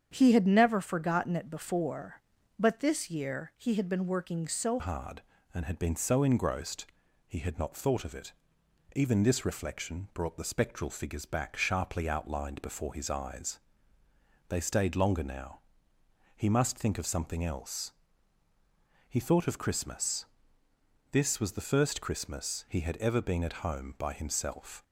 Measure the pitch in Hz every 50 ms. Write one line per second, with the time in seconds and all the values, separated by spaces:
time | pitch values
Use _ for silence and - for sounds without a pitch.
0 | _ _ - - 269 254 226 233 185 190 196 214 233 233 226 196 - - 185 170
1 | 156 175 170 175 - 175 175 165 - 147 160 151 - - 185 175 165 135 127 135
2 | - 190 - - _ _ _ _ _ _ _ - 196 226 220 _ - 294 311 -
3 | - - 170 151 139 135 131 135 160 - _ _ - 247 220 202 202 175 190 185
4 | 185 180 185 185 175 - 175 165 160 151 - - - 226 233 254 - - 82 67
5 | 65 - - - - _ _ _ _ _ - 90 80 80 82 - 87 85 82 -
6 | - - 123 131 143 139 127 107 90 76 64 69 71 - - - - - _ _
7 | _ _ _ _ _ _ - 85 73 87 78 - 80 - - - - 139 127 104
8 | - 82 - 65 - - - _ _ _ _ _ _ _ _ _ _ - - 135
9 | 139 123 113 101 101 123 127 - - 101 - - - 76 - - - - 85 87
10 | 98 - _ - 85 80 - - 80 - - - 113 - - - 82 69 - -
11 | - 71 76 73 - _ - 80 71 - - - - - 95 92 90 - - 90
12 | 82 80 76 76 - - 76 73 71 69 71 73 - 73 - - 80 71 73 76
13 | 69 - 73 69 67 64 65 65 73 - - - _ _ _ _ _ _ - _
14 | _ _ _ _ _ _ _ _ _ _ 90 87 - - - 107 98 90 80 92
15 | 95 101 98 - 73 67 65 65 65 65 - - _ _ _ _ _ _ _ _
16 | _ _ _ _ _ _ _ - - 104 107 117 127 - - - - 110 95 -
17 | 82 - - 87 82 - 87 82 85 85 71 65 - - - - - - _ _
18 | _ _ _ _ _ _ _ _ _ _ _ _ _ _ _ _ _ _ _ _
19 | _ _ - 123 - - 170 175 - - - - - 117 - - - - 62 -
20 | - - - - - _ _ _ _ _ _ _ _ _ _ _ _ _ _ _
21 | _ _ - 139 143 - - - 110 92 - - - - - 139 147 143 - -
22 | - - 85 - - - 76 67 - - - - - _ - 92 76 85 82 -
23 | 110 117 117 120 - - 90 85 85 82 - - - 87 76 67 65 67 65 _
24 | 71 73 71 - 78 71 - - - 71 - - - - - - _ _